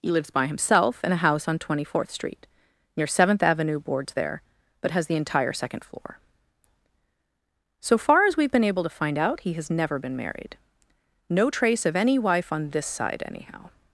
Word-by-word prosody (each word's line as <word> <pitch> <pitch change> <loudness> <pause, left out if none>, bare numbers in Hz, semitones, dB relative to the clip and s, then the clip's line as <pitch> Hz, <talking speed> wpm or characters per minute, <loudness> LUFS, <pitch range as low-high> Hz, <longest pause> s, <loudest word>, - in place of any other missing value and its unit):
"He - - -2
lives 160 -3 -1
by 135 -1 +1
himself 125 -4 +2
in - - 0
a 180 -1 0
house 150 -1 +3
on 160 0 -1
Twenty 150 -2 -3
fourth 150 - -3
Street, - - -9 0.5
near 155 - +1
Seventh 180 +6 +4
Avenue 160 -3 +2
boards 135 -2 -5
there, - - -4 0.4
but - - -1
has 175 0 -1
the 165 - -2
entire 155 -1 -1
second - - -7
floor. - - -16 1.6
So 230 -3 +3
far 300 - +6
as 400 - +3
we've 295 -4 +1
been 255 -4 +4
able 195 -4 0
to 165 - -4
find 150 -1 -3
out 160 - 0
he 180 - -4
has 165 -2 -8
never 160 -4 -1
been 130 0 -8
married. - - -9 0.7
No 205 +10 +2
trace 235 -7 +1
of 170 - 0
any 250 +8 +3
wife 180 -8 0
on 155 -1 -4
this 150 0 -3
side, - - -4
anyhow. - - -16
165 Hz, 195 wpm, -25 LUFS, 150-200 Hz, 1.6 s, far